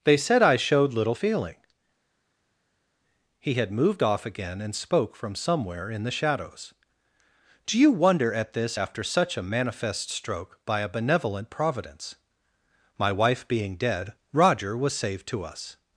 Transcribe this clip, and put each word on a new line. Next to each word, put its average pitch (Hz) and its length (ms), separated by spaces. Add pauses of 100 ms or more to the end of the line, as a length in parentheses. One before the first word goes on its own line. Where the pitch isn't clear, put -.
"They 147 140
said 233 240
I 160 140
showed 143 380
little 113 200
feeling." 165 460 (1800)
He 139 140
had 113 180
moved 170 280
off 107 240
again 95 360
and 107 160
spoke 143 400
from 104 180
somewhere 98 560
in 107 140
the 120 60
shadows. 135 640 (960)
"Do 220 120
you 294 120
wonder 165 420
at 110 200
this 117 260
after 101 280
such - 340
a 90 100
manifest 113 600
stroke - 560
by 104 160
a 104 80
benevolent 113 600
Providence? 123 680 (840)
My 101 140
wife 113 360
being 101 300
dead, 101 360 (200)
Roger 131 420
was 135 180
saved 98 340
to 98 160
us! - 340 (180)